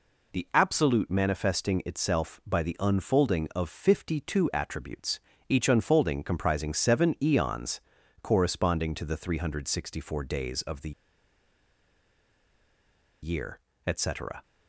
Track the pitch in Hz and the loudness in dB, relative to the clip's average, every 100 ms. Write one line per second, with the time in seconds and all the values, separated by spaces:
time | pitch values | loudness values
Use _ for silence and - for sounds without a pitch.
0 | _ _ _ 92 - - 185 - 151 120 | _ _ _ -8 0 2 2 2 4 4
1 | - 95 98 92 101 90 - 92 95 - | 2 2 2 2 0 0 0 -2 -2 -6
2 | - 85 80 - - 90 80 - 101 98 | 0 0 -2 -8 -2 -2 -2 -2 2 2
3 | - 135 131 87 78 92 87 - - 196 | 2 2 4 0 0 -4 -6 0 2 2
4 | - 156 - 202 175 73 - - 64 - | 0 -6 -2 0 0 -2 -6 -8 -10 -10
5 | - - _ _ _ 131 - 120 - 160 | -8 -10 _ _ _ 0 4 4 6 4
6 | 95 71 - 73 85 76 73 78 - 120 | 4 -2 -2 0 0 0 -2 -2 2 2
7 | 170 - 147 131 65 55 60 - _ _ | 2 2 2 2 0 -4 -8 -10 _ _
8 | _ _ - 101 87 - 90 85 80 78 | _ _ 0 2 2 2 0 2 0 -4
9 | 76 78 90 80 82 73 71 - - 80 | -4 -4 -2 -2 -2 -4 -4 -6 -6 -10
10 | - 76 69 73 64 65 - 73 78 73 | -6 -6 -4 -4 -4 -6 -8 -8 -8 -10
11 | _ _ _ _ _ _ _ _ _ _ | _ _ _ _ _ _ _ _ _ _
12 | _ _ _ _ _ _ _ _ _ _ | _ _ _ _ _ _ _ _ _ _
13 | _ _ 78 82 53 - _ _ - 82 | _ _ -6 -4 -6 -12 _ _ -6 -4
14 | 90 71 - - _ _ | -4 -6 -8 -10 _ _